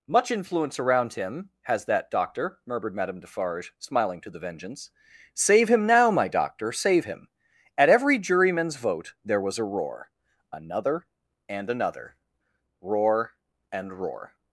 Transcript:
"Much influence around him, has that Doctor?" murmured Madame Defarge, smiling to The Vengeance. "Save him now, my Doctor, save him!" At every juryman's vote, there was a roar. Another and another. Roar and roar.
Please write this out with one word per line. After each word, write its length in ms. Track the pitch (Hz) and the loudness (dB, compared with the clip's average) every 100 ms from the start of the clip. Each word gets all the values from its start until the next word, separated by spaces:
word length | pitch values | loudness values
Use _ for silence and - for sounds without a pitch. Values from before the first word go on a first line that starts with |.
| - | 4
"Much 240 | 220 254 | 2 2
influence 480 | 226 180 170 151 - | -4 0 -2 -2 0
around 340 | 127 127 117 | 2 2 2
him, 360 | - 95 139 196 _ | -4 -6 -6 -12 _
has 220 | - 110 | -4 -2
that 240 | - 101 - | 2 0 2
Doctor?" 480 | 104 92 - 147 - | -2 -2 -2 -6 -8
murmured 300 | - 120 104 | -8 -6 -6
Madame 240 | 98 92 92 | -4 -6 -6
Defarge, 540 | 87 - 90 85 - _ | -10 -6 -4 -4 -10 _
smiling 420 | - 131 104 87 | -2 0 0 -4
to 80 | 107 | -12
The 100 | 85 | -10
Vengeance. 500 | 90 82 90 139 - _ _ - - | -12 -10 -14 -14 -18 _ _ -20 -16
"Save 360 | - - 214 226 | -4 4 4 6
him 160 | 226 | 4
now, 260 | 214 233 240 | 6 6 6
my 160 | 175 95 | 4 2
Doctor, 440 | 90 71 - 110 | 0 -2 -4 -6
save 340 | - 202 180 | -2 2 2
him!" 260 | 107 - - _ _ _ _ - | 0 -12 -14 _ _ _ _ 4
At 120 | 143 | 6
every 300 | 233 277 262 | 6 6 0
juryman's 580 | 185 180 185 170 165 143 | 2 4 4 2 -4 -2
vote, 360 | 117 82 - _ | -4 -4 -8 _
there 180 | 107 104 | -2 -2
was 180 | 98 98 | 0 -4
a 40 | |
roar. 480 | 104 98 73 58 - _ _ _ _ | -4 -2 -4 -8 -16 _ _ _ _
Another 540 | 78 82 95 104 165 _ _ _ _ - | -16 -6 -4 -2 -4 _ _ _ _ -10
and 220 | 101 98 | -8 -6
another. 460 | 123 95 65 60 _ _ _ _ _ _ _ | -2 -2 -4 -18 _ _ _ _ _ _ _
Roar 520 | 90 104 107 110 113 _ _ _ _ | -4 2 2 2 -2 _ _ _ _
and 220 | 98 95 | -10 -10
roar. 420 | 92 90 55 50 _ _ | -8 -8 -8 -16 _ _